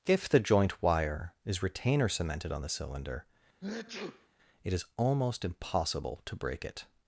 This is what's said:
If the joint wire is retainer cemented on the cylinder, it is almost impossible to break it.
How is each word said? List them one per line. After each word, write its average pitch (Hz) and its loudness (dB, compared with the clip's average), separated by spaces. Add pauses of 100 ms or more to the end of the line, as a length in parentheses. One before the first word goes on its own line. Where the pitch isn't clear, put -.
If 185 2
the 143 6
joint 101 4
wire 80 2 (100)
is 95 -2
retainer 120 2
cemented 85 -2
on 73 -4
the - -6
cylinder, 78 -6 (1400)
it 95 -2
is 90 -2 (120)
almost 127 0
impossible 71 -4
to - -8
break 65 -6
it. - -12 (200)